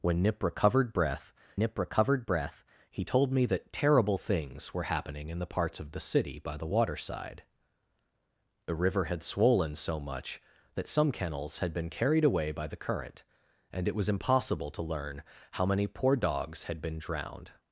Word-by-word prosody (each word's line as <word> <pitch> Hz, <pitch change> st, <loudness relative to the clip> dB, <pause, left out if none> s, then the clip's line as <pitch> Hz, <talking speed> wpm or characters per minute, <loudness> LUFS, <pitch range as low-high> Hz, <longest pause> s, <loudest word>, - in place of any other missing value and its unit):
When 85 Hz, +1 st, +2 dB
Nip 105 Hz, +1 st, +1 dB
recovered 110 Hz, +7 st, +3 dB
breath 80 Hz, -8 st, -1 dB, 0.3 s
Nip 110 Hz, 0 st, 0 dB
recovered 115 Hz, +7 st, +2 dB
breath, 80 Hz, -6 st, -2 dB, 0.3 s
he -, -, -4 dB
told 130 Hz, +1 st, +3 dB
me 130 Hz, -1 st, +4 dB
that -, -, -2 dB
terrible 130 Hz, -9 st, +5 dB
things 80 Hz, -9 st, -3 dB
were -, -, -2 dB
happening 75 Hz, +1 st, -5 dB
in 85 Hz, +2 st, -6 dB
the 90 Hz, -, -3 dB
parts -, -, -2 dB
of 75 Hz, -1 st, -10 dB
the -, -, -6 dB
city -, -, +1 dB
by 75 Hz, -, -7 dB
the 80 Hz, +2 st, -6 dB
waterside. -, -, -1 dB, 1.2 s
The 85 Hz, -, -3 dB
river 95 Hz, +3 st, +2 dB
had 85 Hz, 0 st, -4 dB
swollen 75 Hz, -2 st, +4 dB
so 80 Hz, +1 st, 0 dB
much, 70 Hz, -3 st, -7 dB, 0.3 s
that -, -, -4 dB
some 150 Hz, 0 st, +5 dB
kennels 75 Hz, -, -4 dB
had 85 Hz, -2 st, -2 dB
been 85 Hz, -1 st, -3 dB
carried 155 Hz, -, +3 dB
away 80 Hz, -, +3 dB
by 75 Hz, 0 st, -5 dB
the -, -, -9 dB
current, -, -, -6 dB, 0.5 s
and 90 Hz, -1 st, -2 dB
it -, -, -1 dB
was 105 Hz, -1 st, +1 dB
impossible 130 Hz, +6 st, +1 dB
to -, -, -6 dB
learn 75 Hz, -3 st, -6 dB, 0.3 s
how 95 Hz, -, 0 dB
many 100 Hz, +1 st, +2 dB
poor 130 Hz, +5 st, +2 dB
dogs 135 Hz, -, -1 dB
had 85 Hz, -2 st, -6 dB
been 80 Hz, 0 st, -5 dB
drowned. -, -, -6 dB
90 Hz, 180 wpm, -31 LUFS, 80-110 Hz, 1.2 s, terrible